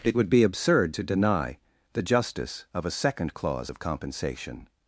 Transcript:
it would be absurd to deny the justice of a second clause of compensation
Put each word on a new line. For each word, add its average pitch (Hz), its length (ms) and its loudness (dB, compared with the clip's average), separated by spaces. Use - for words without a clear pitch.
it 117 140 2
would 117 140 2
be 120 160 8
absurd 98 500 2
to 101 100 -6
deny 95 540 2
the 107 80 -2
justice - 720 -2
of 87 100 -4
a 85 60 -2
second 85 420 -4
clause 65 380 -4
of - 100 -12
compensation 67 920 -8